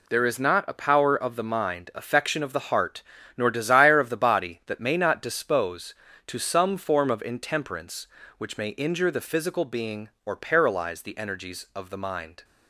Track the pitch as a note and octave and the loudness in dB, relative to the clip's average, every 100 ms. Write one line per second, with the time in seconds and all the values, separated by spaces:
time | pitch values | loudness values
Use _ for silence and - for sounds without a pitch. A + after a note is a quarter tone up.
0 | _ A#2 B2 A#2 C3+ F#3+ - - - D3 | _ 0 0 0 2 2 0 -6 4 4
1 | C#3+ C#3 B2+ A#2 A2+ A2+ G2+ F2 F2 F#2 | 6 2 -2 -4 -4 -2 -2 -6 -10 -16
2 | - D3 - D#3+ C#3+ C3+ - A2+ F2+ - | 2 2 2 -4 -2 -4 0 0 0 -4
3 | _ - - - A#2+ A#2 A2 B2+ D3 D3+ | _ -20 -18 0 0 0 4 8 8 8
4 | B2 A2+ B2 G#2 F2+ E2 - - A#2 E3+ | 2 2 4 4 0 -12 -10 -4 -2 0
5 | F3 A2 A#2+ - - D3 F#2+ F2 - - | 0 0 -4 -8 0 0 0 -6 -14 -18
6 | - - - A#2+ - E3+ F#3+ G3 - D3 | -20 -20 -12 -8 0 2 2 -2 2 2
7 | C#3 A2 A#2+ A#2+ - D#3 C3+ F2 E2 - | 2 0 -4 -8 -4 -6 -4 -10 -10 -14
8 | - - - _ A2 - G#2+ - D3 E3+ | -14 -20 -20 _ -10 -6 -6 -4 -4 0
9 | F3+ C3+ - D#3+ E3 - C#3+ A#2+ A2+ G#2+ | 0 -2 -2 -4 -2 -4 -4 -4 -4 -6
10 | A2 _ - G2 - D#3+ C#3+ F#2 E2+ E2 | -10 _ -8 -8 2 4 4 0 -4 -8
11 | - G2 G#2+ F#2 F#2 F2+ - G2 F2+ G2 | -10 -8 -8 -8 -10 -12 -12 -12 -10 -8
12 | G2 F#2 D#2+ - _ _ | -6 -6 -10 -18 _ _